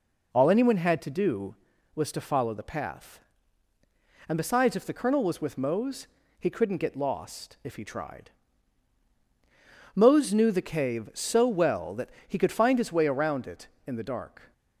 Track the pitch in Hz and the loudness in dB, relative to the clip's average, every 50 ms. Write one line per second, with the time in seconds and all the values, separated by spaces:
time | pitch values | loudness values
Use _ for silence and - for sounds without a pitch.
0 | _ _ _ _ _ _ _ 123 135 156 196 233 247 240 226 185 165 180 165 - | _ _ _ _ _ _ _ 4 4 6 6 6 4 4 2 2 2 0 0 0
1 | - 151 131 175 208 180 117 98 98 98 113 _ _ _ _ _ _ _ _ 151 | -2 -8 -4 0 0 0 0 -2 -6 -10 -12 _ _ _ _ _ _ _ _ -6
2 | 151 - - 156 - - 151 135 123 113 110 104 - - - 156 131 90 67 - | -6 -4 -4 -10 -4 -2 0 0 0 -2 -4 -8 -10 -8 -8 -6 -6 -6 -10 -12
3 | - - - - _ _ _ _ _ _ _ _ _ _ _ _ _ _ _ _ | -18 -20 -20 -20 _ _ _ _ _ _ _ _ _ _ _ _ _ _ _ _
4 | _ _ _ _ - - 160 160 160 - 240 247 262 233 - 190 - - 151 - | _ _ _ _ -8 -4 -4 -4 -2 0 2 2 2 2 2 -2 -8 -8 -10 -4
5 | - 247 277 294 233 175 151 - 151 143 - - 131 139 165 202 247 277 254 - | -2 0 0 2 0 0 -2 -2 -6 -6 -4 -4 -4 -2 -2 -2 -4 -6 -8 -10
6 | - _ _ _ _ _ _ _ - 180 - - 233 196 196 156 165 - - 131 | -16 _ _ _ _ _ _ _ -6 -6 -2 -2 -2 -2 0 -4 -4 -4 -4 -4
7 | 139 139 117 80 80 - - - - - - _ _ - - - 107 - - 110 | -4 -4 -4 -6 -8 -14 -16 -18 -18 -18 -20 _ _ -14 -12 -12 -14 -10 -10 -10
8 | 78 65 - - - - _ _ _ _ _ _ _ _ _ _ _ _ _ _ | -10 -10 -14 -20 -20 -20 _ _ _ _ _ _ _ _ _ _ _ _ _ _
9 | _ _ _ _ _ _ _ _ _ _ _ _ _ - - - - - _ 190 | _ _ _ _ _ _ _ _ _ _ _ _ _ -20 -20 -20 -20 -8 _ 8
10 | 214 254 294 302 262 190 196 214 226 226 190 180 - - 156 160 139 127 117 117 | 8 8 8 8 4 2 2 4 4 4 2 0 -4 -2 -2 -2 0 0 -2 -4
11 | 107 - - - - - - 226 240 254 214 170 175 147 113 90 82 82 98 113 | -6 -10 -12 -10 -8 0 2 2 2 2 2 2 2 2 2 -2 -6 -8 -8 -8
12 | 123 - - - - _ - 180 - 170 - - 220 247 262 240 233 - 165 165 | -8 -10 -12 -20 -12 _ -2 0 0 0 2 2 2 4 4 2 0 0 0 2
13 | 156 147 135 131 151 156 147 131 110 92 87 - - - _ _ _ - 127 113 | 2 2 2 0 0 0 -2 -4 -6 -8 -14 -16 -18 -20 _ _ _ -10 -8 -8
14 | 104 139 127 107 85 - _ - - _ _ _ _ _ _ _ | -6 -6 -8 -8 -8 -12 _ -20 -20 _ _ _ _ _ _ _